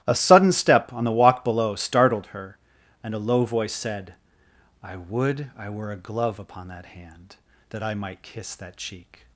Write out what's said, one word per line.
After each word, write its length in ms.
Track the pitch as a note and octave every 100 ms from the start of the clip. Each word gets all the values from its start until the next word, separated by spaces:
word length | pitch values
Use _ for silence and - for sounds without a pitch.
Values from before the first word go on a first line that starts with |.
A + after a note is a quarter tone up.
| -
A 80 |
sudden 360 | B2 - F#3 F#3+
step 400 | F3 - B2 -
on 120 | A#2+
the 80 | A#2
walk 320 | A2+ B2 B2+
below 320 | B2 A2+ A2
startled 520 | G2 - B2+ B2+ G#2+ F#2
her, 300 | G2+ F#2+ - _ _ _ _
and 100 | A2
a 60 | G#2+
low 260 | G#2 B2
voice 280 | A2+ A#2 G#2+
said, 420 | - A2+ G2+ F#2+ - _ _ _ _ _ _
"I 120 | F#2+ F#2
would 540 | F2 A2+ C3+ C#3+ C#3 -
I 120 | G#2
were 220 | G#2 G#2+
a 60 | G2+
glove 420 | F2+ A2 A#2 G#2
upon 280 | F#2+ F#2+ F2+
that 160 | F2+
hand, 520 | - F2+ F2 E2+ F#2 - _ _ _
that 140 | G#2+
I 100 | A2
might 300 | G#2 G2 F#2
kiss 320 | - A2+ -
that 220 | - F2+ -
cheek." 480 | - F#2 E2+ - _